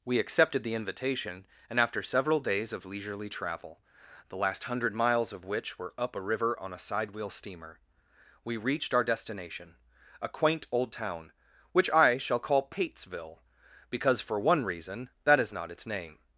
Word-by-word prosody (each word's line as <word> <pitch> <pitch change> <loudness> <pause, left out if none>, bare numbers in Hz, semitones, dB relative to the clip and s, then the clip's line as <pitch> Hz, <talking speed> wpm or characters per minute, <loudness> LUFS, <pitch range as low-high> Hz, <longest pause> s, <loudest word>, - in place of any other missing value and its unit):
We 125 -1 +1
accepted 155 -1 +4
the 115 -1 -3
invitation, 110 -3 -3 0.2
and - - +1
after 120 0 +3
several 155 +4 +2
days 110 -5 -1
of 95 - -7
leisurely 100 +2 -7
travel, - - -7 0.5
the - - -10
last 95 0 0
hundred 120 -3 -1
miles 115 0 +3
of 90 - -12
which 100 +2 -4
were 90 - -8
up 125 0 -3
a - - -4
river 115 +4 0
on 95 -1 -9
a 90 - -11
sidewheel 105 0 -3
steamer, 80 -6 -11 0.6
we 115 0 -4
reached 135 +6 0
our 125 - +6
destination, 110 -6 -4 0.4
a - - -4
quaint 155 0 +2
old 125 +1 0
town, 85 -7 -7 0.4
which 185 0 +5
I 155 -6 +8
shall 130 -2 0
call 135 +1 +2
Patesville, 80 -9 -6 0.5
because, - - +3
for 105 - -3
one - - +5
reason, 95 +7 -6 0.2
that 145 0 +9
is 110 - -1
not 85 -4 -7
its 85 - -8
name. 95 -8 -6
110 Hz, 170 wpm, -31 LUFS, 95-125 Hz, 0.6 s, that